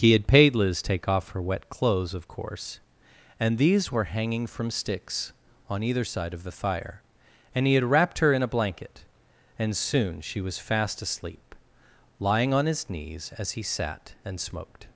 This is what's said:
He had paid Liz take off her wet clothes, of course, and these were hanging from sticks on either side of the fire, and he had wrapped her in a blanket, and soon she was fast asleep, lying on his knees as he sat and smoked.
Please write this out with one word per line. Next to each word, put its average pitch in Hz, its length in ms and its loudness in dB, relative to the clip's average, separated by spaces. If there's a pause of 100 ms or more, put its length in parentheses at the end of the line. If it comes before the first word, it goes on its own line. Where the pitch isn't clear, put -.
He 113 120 8
had 107 120 4
paid 143 300 8
Liz 98 260 2
take - 260 -2
off 95 220 0
her 95 140 -6
wet 92 260 -4
clothes, 92 460 0
of 87 120 -8
course, - 520 -10 (600)
and 113 200 0
these 180 320 4
were 113 140 0
hanging 113 420 -2
from 117 240 -6
sticks - 600 -6 (380)
on 101 140 -2
either 123 200 0
side 87 300 -4
of 87 80 -10
the 92 100 -10
fire, - 520 -6 (500)
and 131 140 2
he 135 80 6
had 131 80 4
wrapped 147 340 4
her 151 160 6
in 131 80 2
a 127 60 0
blanket, 110 560 -4 (560)
and 110 180 0
soon 95 420 0
she 95 220 -6
was 92 160 -6
fast 107 460 -2
asleep, - 500 -10 (680)
lying 110 320 2
on 139 140 4
his 156 240 -4
knees 80 480 -10
as - 140 -4
he 110 100 -8
sat - 520 -6 (120)
and 95 160 -8
smoked. - 540 -12